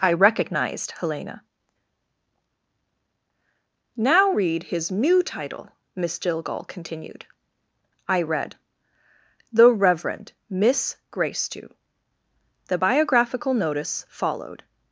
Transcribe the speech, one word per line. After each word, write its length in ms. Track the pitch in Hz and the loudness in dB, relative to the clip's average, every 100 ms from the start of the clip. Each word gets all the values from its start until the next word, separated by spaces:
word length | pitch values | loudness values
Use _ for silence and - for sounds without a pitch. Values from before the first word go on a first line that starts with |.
I 100 | 185 | 2
recognized 800 | 170 196 220 156 156 127 - - - | 6 4 4 -4 -2 -4 -6 -10 -6
Helena. 440 | 165 147 - - _ _ _ _ _ _ _ _ _ _ _ _ _ _ _ _ _ _ _ _ _ _ _ _ _ | -4 -4 -8 -14 _ _ _ _ _ _ _ _ _ _ _ _ _ _ _ _ _ _ _ _ _ _ _ _ _
"Now 360 | - 233 339 403 | -2 2 4 4
read 340 | 302 180 160 | 2 0 -2
his 260 | - 170 160 | -2 -4 -2
new 320 | 190 294 370 | 0 2 2
title," 500 | 349 - 143 - - _ _ | 0 -8 -10 -10 -14 _ _
Miss 240 | - 175 - | -4 -4 -2
Jillgall 480 | 180 165 160 113 - | -2 -2 -4 -6 -8
continued. 600 | - 170 160 156 - - _ _ _ _ _ _ _ - | -12 -10 -10 -10 -14 -20 _ _ _ _ _ _ _ -2
I 140 | 185 | -2
read: 340 | 156 151 - - _ _ _ _ _ _ _ _ _ | 0 -2 -4 -12 _ _ _ _ _ _ _ _ _
"The 180 | 220 240 | 8 8
Reverend 640 | 220 190 165 139 - - _ _ | 8 4 4 -2 -6 -12 _ _
Miss 460 | 185 214 285 - - _ | 2 2 2 -4 -10 _
Gracedieu." 560 | 196 156 - - - - _ _ _ _ _ _ _ _ _ _ | -4 -4 -4 -6 -8 -14 _ _ _ _ _ _ _ _ _ _
The 100 | 180 | 0
biographical 800 | 185 277 302 254 247 254 269 254 | 2 2 4 2 2 -2 -2 0
notice 500 | 160 147 147 - - | 0 -2 -4 -8 -12
followed. 540 | - 170 127 58 - _ _ _ | -4 -4 -4 -10 -14 _ _ _